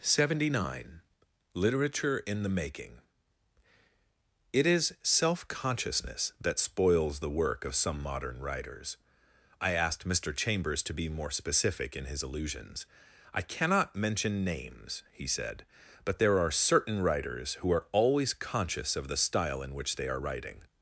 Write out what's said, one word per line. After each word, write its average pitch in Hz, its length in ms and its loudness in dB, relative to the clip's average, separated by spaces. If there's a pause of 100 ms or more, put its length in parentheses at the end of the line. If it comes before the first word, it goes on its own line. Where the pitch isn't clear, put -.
Seventy 147 640 2
nine 65 360 -8 (520)
LITERATURE 135 720 0
IN 104 160 -2
THE 101 80 0
MAKING 78 520 -4 (1500)
It 139 140 4
is 170 380 4
self - 440 2
consciousness - 960 -2
that 85 160 0
spoils 80 640 4
the 71 100 -4
work 73 360 0
of 67 100 -4
some 78 260 0
modern 67 380 -6
writers." 65 580 -8 (640)
I 90 120 2
asked 82 340 0
Mister 78 260 0
Chambers 78 500 0
to 80 120 -6
be 82 120 -2
more 78 220 -4
specific - 680 -2
in 67 100 -6
his 67 180 -6
allusions. 65 640 -6 (440)
"I - 120 -2
cannot 180 520 0
mention 104 480 0
names," 64 680 -6
he 69 160 -10
said, 57 400 -4 (360)
"but 98 160 -2
there 101 220 6
are 82 220 2
certain 107 400 4
writers 69 540 0
who 90 180 0
are 82 180 2
always 127 400 4
conscious - 640 -2
of 69 140 -4
the 71 100 -2
style 73 420 0
in 67 120 -8
which 69 220 -4
they 65 120 -4
are 67 140 -2
writing. 65 420 -6 (200)